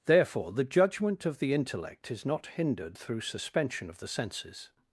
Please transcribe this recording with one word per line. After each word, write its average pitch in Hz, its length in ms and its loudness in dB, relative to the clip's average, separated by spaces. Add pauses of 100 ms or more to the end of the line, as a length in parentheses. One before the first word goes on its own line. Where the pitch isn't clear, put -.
Therefore 135 460 6
the 120 120 0
judgment 190 600 2
of 156 140 -2
the 139 140 2
intellect 131 560 -2
is 113 160 -8
not 147 220 -2
hindered 113 500 -2
through 113 260 -6
suspension - 680 -4
of 80 100 -16
the 110 80 -10
senses. - 640 -8 (220)